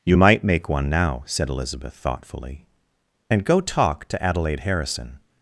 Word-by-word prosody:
You 90 - +6
might 100 +4 +7
make 85 -5 +1
one 70 -2 -1
now," 80 -4 0
said - - -2
Elizabeth 65 -2 -7
thoughtfully," 65 +3 -9 0.6
and 100 -3 +2
go 175 - +4
talk 185 - -1
to - - -5
Adelaide 85 -5 -1
Harrison." 70 - -4
80 Hz, 155 wpm, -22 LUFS, 70-95 Hz, 0.6 s, might